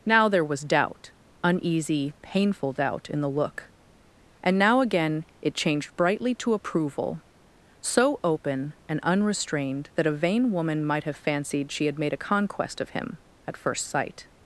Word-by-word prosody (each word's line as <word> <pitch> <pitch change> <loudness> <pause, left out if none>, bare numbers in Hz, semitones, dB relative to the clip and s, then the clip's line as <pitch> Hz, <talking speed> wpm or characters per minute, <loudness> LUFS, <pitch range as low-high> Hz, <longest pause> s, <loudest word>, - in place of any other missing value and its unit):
Now 220 0 +7
there 185 -6 +4
was 145 -2 -3
doubt 150 - +1 0.3
uneasy, 160 -5 +1
painful 195 -8 0
doubt 135 +1 -2
in 150 - -2
the 140 - 0
look; 145 +1 -3 0.7
and 185 +1 +3
now 220 +6 +7
again 160 -9 +1 0.2
it 150 - 0
changed 150 -5 0
brightly 205 +8 +2
to 235 0 0
approval, 165 -6 -2 0.6
so 265 +3 +3
open 145 -4 -1 0.2
and 155 -1 -1
unrestrained 155 -7 0
that 165 -2 +3
a 150 -1 0
vain 220 +10 +2
woman 160 -4 -1
might 150 0 0
have 150 -3 -5
fancied 145 -1 -2
she 150 - -1
had 150 0 -1
made 150 -2 0
a 135 - -6
conquest 205 0 -1
of - - -6
him - - -7 0.3
at - - -8
first - - -2
sight. - - -4
160 Hz, 160 wpm, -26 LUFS, 145-195 Hz, 0.7 s, Now